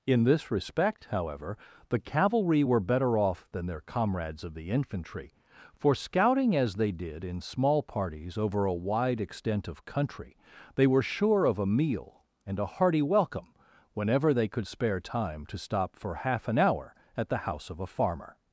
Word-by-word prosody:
In 125 -3 +5
this 145 +6 +4
respect, 210 +6 -1
however, 75 -4 -5 0.3
the - - +1
cavalry 175 - +3
were 125 -4 +4
better 120 +3 +2
off 95 -4 0
than 90 -2 -6
their 80 -4 -6
comrades 90 -8 -3
of 80 -3 -10
the 80 +4 -10
infantry, 110 - -4 0.4
for 145 -1 +4
scouting 235 - +3
as 120 -9 +1
they 110 -2 +1
did 80 -1 -9
in 90 -1 -6
small 140 +7 +2
parties 90 -4 -6
over 105 -2 0
a 95 - +1
wide 110 +8 0
extent 105 +1 -3
of 80 -2 -11
country, 140 -1 -5 0.4
they 135 0 +7
were 135 0 +5
sure 205 -1 +3
of - - +3
a 100 - 0
meal 135 +9 -1 0.2
and 95 +1 -4
a 100 - 0
hearty 175 - +3
welcome 195 +3 +1 0.4
whenever 135 +9 +3
they 120 -4 +2
could 105 -1 -5
spare 105 -6 -1
time 75 -2 -5
to - - -9
stop - - -3
for - - -7
half - - -1
an - - +1
hour - - +3 0.2
at - - -2
the - - -1
house - - -6
of - - -10
a - - -5
farmer. - - -3
110 Hz, 180 wpm, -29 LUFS, 90-145 Hz, 0.4 s, they